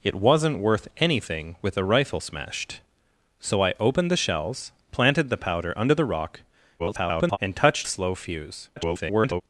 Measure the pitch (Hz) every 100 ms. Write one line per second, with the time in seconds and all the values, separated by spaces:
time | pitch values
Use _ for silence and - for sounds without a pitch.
0 | 101 98 107 156 156 120 107 107 - -
1 | 170 127 - 80 78 85 101 101 95 120
2 | 139 78 - 76 - - - - _ _
3 | _ _ _ _ - 104 92 - 110 156
4 | 175 175 - 82 78 131 - _ _ -
5 | 127 135 131 107 - 85 85 - 120 151
6 | 135 80 80 - _ _ _ _ 85 -
7 | 87 82 170 101 98 90 147 - - -
8 | 92 92 - 80 73 - - - 85 87
9 | - 107 107 87